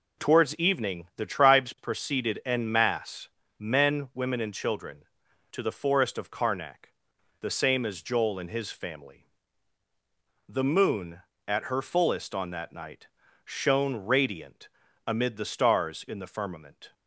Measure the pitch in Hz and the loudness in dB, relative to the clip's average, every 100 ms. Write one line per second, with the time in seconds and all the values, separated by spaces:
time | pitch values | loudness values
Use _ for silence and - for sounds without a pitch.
0 | _ _ - 160 147 - 175 160 107 87 | _ _ 6 6 6 0 -2 0 -4 -6
1 | 82 - 104 - 135 135 123 - - 110 | -10 -10 -8 6 8 8 4 -10 -6 -6
2 | - 139 117 101 131 123 113 113 110 82 | -2 -2 0 -2 -2 -2 2 2 2 0
3 | - - - _ _ _ 107 131 143 147 | -8 -16 -18 _ _ _ 0 2 4 2
4 | 135 127 127 123 107 98 120 104 82 71 | -6 -6 -4 -2 -4 -4 -4 -4 -8 -14
5 | _ _ _ _ _ - 110 - 143 139 | _ _ _ _ _ -6 -6 -2 0 2
6 | 123 - 98 - 117 98 76 - - _ | 2 -2 -10 -2 0 0 -6 -14 -20 _
7 | _ _ _ _ 107 - 135 131 113 95 | _ _ _ _ -6 0 0 2 -2 -6
8 | - 120 110 95 87 113 107 - 92 76 | -2 0 2 -2 -6 -6 -8 -8 -10 -10
9 | 69 71 _ _ _ _ _ _ _ _ | -16 -20 _ _ _ _ _ _ _ _
10 | _ _ _ _ - 110 135 170 190 110 | _ _ _ _ -8 -2 0 2 2 0
11 | 85 87 _ _ - 104 - 131 - 175 | -6 -14 _ _ -4 -4 0 -4 0 0
12 | 165 95 - 101 90 85 82 85 80 71 | 2 0 -4 -6 -6 -6 -8 -12 -14 -16
13 | - _ _ _ - - 143 135 139 117 | -20 _ _ _ -14 -2 2 2 2 -4
14 | 95 131 131 87 71 _ - _ _ _ | 2 2 2 -4 -12 _ -20 _ _ _
15 | - 113 123 107 104 - 127 104 82 80 | -4 0 0 -2 -6 4 4 4 0 -8
16 | - 104 92 - 98 82 73 _ - _ | -10 -8 -8 -6 -6 -6 -14 _ -20 _